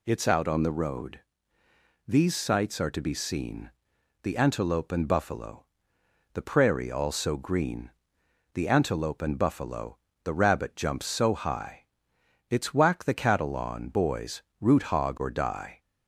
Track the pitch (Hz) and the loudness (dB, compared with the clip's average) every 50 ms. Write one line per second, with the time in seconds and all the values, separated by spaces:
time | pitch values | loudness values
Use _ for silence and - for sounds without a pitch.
0 | _ - 117 - - 110 92 82 78 82 78 80 80 82 76 78 80 73 67 62 | _ 0 0 2 4 4 4 4 4 2 2 4 2 2 2 0 -2 -2 -2 -6
1 | - 73 - - _ _ _ _ _ _ _ _ _ _ _ _ _ _ _ _ | -8 -10 -14 -18 _ _ _ _ _ _ _ _ _ _ _ _ _ _ _ _
2 | _ - 101 143 170 180 170 - - - 107 101 104 104 - - 90 76 - 90 | _ 2 4 4 4 4 0 -2 0 2 2 2 2 0 -2 -4 -4 -2 -2 -2
3 | 69 71 71 - - - - 73 62 57 55 57 55 - _ _ _ _ _ _ | -2 -2 -4 -4 -4 -4 -4 -4 -4 -6 -8 -10 -12 -16 _ _ _ _ _ _
4 | _ _ _ _ - 104 - 117 131 143 - - 98 85 85 82 78 _ 90 87 | _ _ _ _ -6 -4 0 2 2 2 2 2 0 0 0 -2 -2 _ -2 -2
5 | 82 73 90 80 - - 78 58 57 55 53 - _ _ _ _ _ _ _ _ | 0 2 0 0 0 -4 -12 -10 -10 -14 -14 -16 _ _ _ _ _ _ _ _
6 | _ _ _ _ _ _ _ - - - - 147 135 113 80 62 62 62 62 67 | _ _ _ _ _ _ _ -10 -10 0 4 4 6 6 4 0 -2 -4 -2 -2
7 | 73 76 - - - 82 76 69 67 - 90 90 78 62 58 58 60 60 _ _ | -2 -2 -2 -2 -2 -2 -2 -4 -2 -2 0 0 0 0 -4 -6 -10 -14 _ _
8 | _ _ _ _ _ _ _ _ _ _ _ 90 82 85 123 147 139 - 98 80 | _ _ _ _ _ _ _ _ _ _ _ -4 0 2 4 2 4 2 0 -2
9 | 80 78 73 _ 82 76 71 67 95 80 - - 69 65 62 57 57 58 - _ | -2 -4 -4 _ -2 -2 0 0 0 0 0 -4 -10 -8 -8 -8 -8 -10 -14 _
10 | _ _ _ _ _ 87 78 82 104 101 95 71 - - _ - - 78 69 67 | _ _ _ _ _ -6 2 4 4 4 4 4 0 -8 _ -4 -2 -2 -2 -2
11 | - - - - 120 113 104 - - 80 65 57 52 - - - _ _ _ _ | -6 -6 -2 0 2 2 0 0 -4 -4 -4 -4 -8 -12 -14 -20 _ _ _ _
12 | _ _ _ _ _ _ _ _ _ _ 120 123 - - - 131 151 170 180 _ | _ _ _ _ _ _ _ _ _ _ -4 -4 -2 -2 2 4 4 4 4 _
13 | - - 127 - - 123 104 92 80 71 69 64 62 60 60 58 58 65 - 104 | -2 -4 -2 2 2 2 2 4 2 -2 -2 -4 -4 -4 -6 -8 -8 -2 0 2
14 | 90 78 64 57 57 58 - - _ _ _ _ 101 113 143 135 - - - 76 | 2 2 0 -4 -6 -10 -12 -14 _ _ _ _ 4 4 4 4 4 0 -2 0
15 | 69 69 65 65 67 65 62 - 69 58 50 50 - - - _ _ _ _ _ | 0 -2 -2 -4 -6 -4 -2 -2 -2 -2 -4 -6 -10 -14 -16 _ _ _ _ _
16 | _ | _